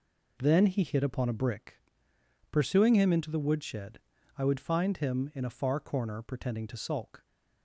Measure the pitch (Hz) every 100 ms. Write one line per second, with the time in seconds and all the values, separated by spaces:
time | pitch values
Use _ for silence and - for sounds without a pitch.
0 | _ _ _ _ 135 165 202 202 175 143
1 | 131 - 120 110 127 104 - _ _ _
2 | _ _ _ _ _ 156 135 190 226 220
3 | 196 170 156 156 147 151 - 107 98 110
4 | _ _ _ - 139 135 - 165 190 190
5 | 139 127 139 139 127 - 135 147 - 135
6 | 117 107 - 123 127 113 110 117 - 139
7 | 110 - _ _ _ _